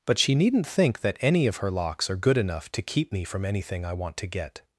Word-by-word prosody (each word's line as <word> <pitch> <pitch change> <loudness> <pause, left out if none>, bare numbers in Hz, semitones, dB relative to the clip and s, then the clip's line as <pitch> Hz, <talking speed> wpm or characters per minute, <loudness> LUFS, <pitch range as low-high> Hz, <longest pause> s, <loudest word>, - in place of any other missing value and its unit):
But - - +2
she 135 - +5
needn't 215 - +4
think 160 - +2
that 100 -3 -1
any 145 +1 +4
of 105 - -2
her 100 - -3
locks 85 -2 -2
are 95 - -2
good 130 +8 +3
enough 90 -9 -2
to - - -2
keep 150 -6 -2
me 95 -3 -4
from 95 +3 -6
anything 95 -2 -4
I 85 0 -6
want 90 -2 -7
to 105 - -5
get." 90 -5 -8
95 Hz, 265 wpm, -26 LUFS, 90-135 Hz, -, she